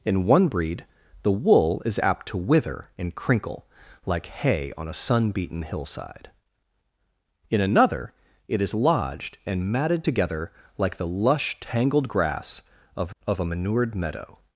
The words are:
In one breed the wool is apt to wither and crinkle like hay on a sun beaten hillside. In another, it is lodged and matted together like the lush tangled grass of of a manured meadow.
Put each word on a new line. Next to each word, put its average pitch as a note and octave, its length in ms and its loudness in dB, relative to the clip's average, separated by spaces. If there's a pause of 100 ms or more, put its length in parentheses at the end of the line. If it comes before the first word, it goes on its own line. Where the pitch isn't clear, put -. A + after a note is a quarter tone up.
In F#2+ 220 2
one D#3+ 220 6
breed F2 380 -2 (380)
the G#2 80 4
wool G#2 540 4
is A2 140 0
apt - 320 0
to - 80 -4
wither G2 600 0
and F2 160 -4
crinkle - 540 -2 (380)
like F2 220 -2
hay D#2+ 500 -2
on D#2+ 100 -8
a D#2+ 60 -8
sun A#2 380 2
beaten E2+ 320 -4
hillside. - 680 -10 (1200)
In A2 100 2
another, G2 540 2 (340)
it G2+ 140 -2
is G2 120 -2
lodged G#2+ 720 0
and F#2+ 260 -2
matted D#3+ 340 0
together E2+ 480 -2 (260)
like F#2+ 200 -2
the F2 100 -4
lush G#2+ 520 0
tangled C3 480 0
grass D#2+ 540 -2 (340)
of F2+ 180 -4 (120)
of F#2+ 140 0
a F2+ 60 0
manured G#2 500 -2
meadow. D#2+ 440 -6 (160)